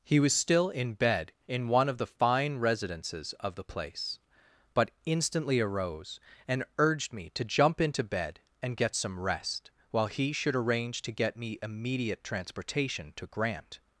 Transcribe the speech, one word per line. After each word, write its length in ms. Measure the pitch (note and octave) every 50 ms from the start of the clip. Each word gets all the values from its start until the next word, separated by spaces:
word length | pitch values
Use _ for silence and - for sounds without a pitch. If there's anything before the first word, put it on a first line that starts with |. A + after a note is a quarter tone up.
| _
He 160 | - D3+ D3
was 140 | C#3+ C#3 -
still 360 | - - - E3 E3+ F3 F#3+
in 240 | - C3+ B2 A#2+ A2
bed, 360 | - B2 A#2 A2 F2 D#2+ - _ _ _
in 200 | - B2+ B2 B2
one 200 | A#2 A#2 B2+ C3+
of 100 | C#3+ B2+
the 100 | A2+ A2+
fine 500 | - _ _ - A#2+ B2 C3 C#3+ D3 C#3+
residences 760 | C3 A#2 A2+ A#2 G#2+ G#2 F2 F2 E2 - - - D#2+ D2 - - -
of 160 | - - F2
the 80 | G2 F#2
place, 540 | - - G2 D#2 - - - - - - - _ _ _ _ _ _ _ _ _ _ _
but 180 | B2 A#2 - _ _ _
instantly 540 | D#3+ D#3+ E3 D#3 - - E3 D3+ C#3 C3+ A#2+
arose 600 | A2 G2+ G2 G2 F#2 F2 D#2+ D#2 D#2 - - - _ - - - -
and 160 | - B2+ C3 B2+ _ _
urged 360 | - D3+ D#3 D#3 D3 - - -
me 160 | G#2 E2+ D#2+ _
to 100 | - A#2
jump 340 | G#2+ - - D3 - E3 -
into 240 | E3 D3+ D3 - -
bed 360 | G#2 G#2+ F#2 E2 D2+ - - _ _ _ _
and 160 | - B2 A#2+
get 180 | - A#2+ A2+ -
some 240 | - - G#2 F#2+ F2+
rest 500 | F#2 F#2+ F2 D#2+ - - - - _ - _ _ _ _
while 160 | - A2+ A2
he 240 | G#2+ - - C3+ C#3+
should 240 | D3+ - - D3+ C3
arrange 460 | B2+ A#2 A#2 A#2 A#2 A#2 A#2+ A#2+ - -
to 80 | -
get 240 | A2+ - A#2 A2 -
me 220 | A#2 A#2+ A2+ G#2+ -
immediate 640 | - G#2+ G#2+ A2 A2+ B2 C3 B2+ B2 G#2+ F#2+ _ -
transportation 920 | - A2+ G2 F2 - - - F2+ - - D3 C#3 C3 - - D#2+ D#2 -
to 100 | - F#2
Grant. 540 | - - G#2+ A2 A#2 G2+ D2+ - _ - - _ _ _ _